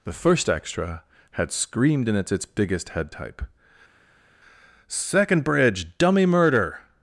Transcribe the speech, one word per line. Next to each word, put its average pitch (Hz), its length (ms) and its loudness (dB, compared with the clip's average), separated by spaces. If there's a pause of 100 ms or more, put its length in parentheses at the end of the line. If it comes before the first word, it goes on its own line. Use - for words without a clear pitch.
The 92 100 -8
first - 360 2
extra 82 540 -6 (280)
had 85 200 -4
screamed 131 580 0
in 107 60 0
its 98 160 -2
its 98 120 -2
biggest 95 460 -4
head 78 240 -8
type: - 320 -14 (1400)
SECOND 190 580 0
BRIDGE 120 540 0
DUMMY 190 300 4
MURDER! 151 500 2 (240)